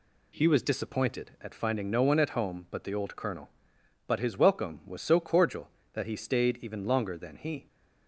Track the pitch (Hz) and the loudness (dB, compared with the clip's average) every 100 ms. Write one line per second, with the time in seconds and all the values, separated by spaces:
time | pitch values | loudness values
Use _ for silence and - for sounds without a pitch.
0 | _ _ _ - 165 147 - 127 110 139 | _ _ _ 0 4 4 2 -2 -2 0
1 | 127 - - - 101 - 110 107 98 113 | 0 -2 -12 -12 -14 -4 -2 -2 0 2
2 | 135 151 147 127 101 90 87 98 101 104 | 4 4 2 0 -2 -4 -8 -8 -4 -4
3 | 101 - 107 85 69 _ _ _ _ _ | -4 -6 -6 -6 -12 _ _ _ _ _
4 | - 110 120 98 175 185 90 78 95 90 | -4 0 0 4 4 4 -6 -6 -12 -10
5 | - 170 170 170 160 90 - _ _ - | 2 2 4 4 4 0 -12 _ _ -6
6 | 98 107 - 123 123 117 113 104 101 131 | -4 -6 0 2 2 0 -8 -6 0 0
7 | 104 85 82 - 160 160 _ _ _ _ | 0 -6 -10 -10 -8 -8 _ _ _ _